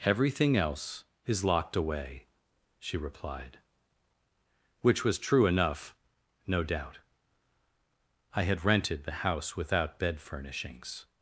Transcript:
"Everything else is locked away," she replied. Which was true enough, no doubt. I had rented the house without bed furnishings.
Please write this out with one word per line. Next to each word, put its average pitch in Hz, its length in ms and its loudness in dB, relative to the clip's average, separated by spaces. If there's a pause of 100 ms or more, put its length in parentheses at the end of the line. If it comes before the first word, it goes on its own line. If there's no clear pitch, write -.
"Everything 135 540 4
else 76 460 -2 (240)
is 98 160 0
locked 87 320 2
away," 73 500 -4 (540)
she - 180 -6
replied. 69 600 -8 (1200)
Which - 240 4
was 110 160 2
true 131 260 4
enough, 87 480 2 (540)
no 90 160 0
doubt. 78 360 -6 (1300)
I 95 100 0
had 90 200 0
rented 95 400 2
the - 220 -6
house 82 300 -2
without 87 420 -2
bed 85 220 -2
furnishings. - 880 -12 (140)